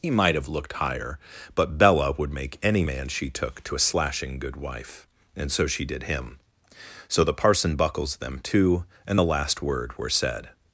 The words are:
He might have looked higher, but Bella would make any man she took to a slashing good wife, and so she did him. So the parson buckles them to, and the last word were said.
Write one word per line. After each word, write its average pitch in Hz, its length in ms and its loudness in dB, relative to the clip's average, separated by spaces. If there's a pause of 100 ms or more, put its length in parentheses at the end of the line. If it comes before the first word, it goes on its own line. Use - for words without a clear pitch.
He 175 80 -2
might 98 260 4
have 71 120 -4
looked 73 260 -6
higher, 64 460 -6 (340)
but 78 240 0
Bella 78 400 6
would 71 160 -4
make 69 300 -10
any 104 200 2
man 67 280 -4
she 67 200 -6
took - 340 -6
to - 120 -6
a 69 60 -4
slashing 69 580 0
good 67 180 -8
wife, 65 520 -12 (280)
and 71 160 -4
so 82 140 2
she 78 200 -4
did 73 180 -8
him. 64 340 -6 (720)
So - 160 2
the 78 100 2
parson 95 420 4
buckles 71 420 -2
them 65 260 -8
to, 90 420 4 (220)
and 101 120 4
the 92 60 6
last 73 400 0
word 64 340 -4
were 60 120 -6
said. - 400 -2 (240)